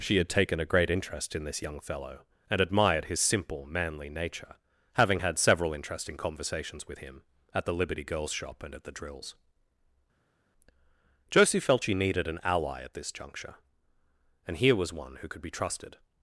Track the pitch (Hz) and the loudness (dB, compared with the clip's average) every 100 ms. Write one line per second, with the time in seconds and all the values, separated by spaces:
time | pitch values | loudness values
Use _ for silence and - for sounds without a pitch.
0 | - 98 87 - 95 82 80 92 85 92 | 4 4 4 4 2 0 4 4 4 2
1 | - 73 - 82 76 - 73 73 - 73 | -2 -8 -6 -6 -6 -6 -8 -8 -8 -8
2 | 67 67 _ _ _ 98 90 98 104 78 | -8 -14 _ _ _ 2 4 6 6 4
3 | - 85 - 107 82 73 69 87 85 76 | 0 0 2 2 0 -8 -4 -4 -2 -6
4 | 73 78 85 - - - _ _ _ - | -8 -4 -4 -6 -16 -20 _ _ _ 4
5 | 107 92 90 80 - 87 82 76 - 82 | 4 4 2 2 4 6 4 -2 -8 -8
6 | - 76 87 78 - 82 76 76 - 71 | -8 -6 -6 -6 -6 -6 -8 -12 -14 -14
7 | 67 67 _ _ _ 95 92 87 87 82 | -14 -18 _ _ _ -6 -2 -2 -2 -4
8 | - 80 76 - - 69 73 69 - - | -4 -4 -4 -6 -8 -12 -14 -12 -14 -12
9 | 73 67 - - _ _ _ _ _ _ | -12 -12 -16 -18 _ _ _ _ _ _
10 | _ _ _ _ _ _ _ _ _ _ | _ _ _ _ _ _ _ _ _ _
11 | _ _ _ 190 202 - - 127 - 95 | _ _ _ 6 6 4 2 2 2 0
12 | 95 92 85 82 90 87 71 65 64 - | 2 0 -2 -2 0 0 0 -6 -10 -10
13 | 73 - 71 - - - _ _ _ _ | -10 -12 -14 -14 -14 -18 _ _ _ _
14 | _ _ _ _ - 80 131 110 82 80 | _ _ _ _ -10 2 4 4 2 -4
15 | 65 65 - - 80 - 90 - - - | -12 -12 -12 -10 -10 -6 -6 -6 -12 -20
16 | _ _ | _ _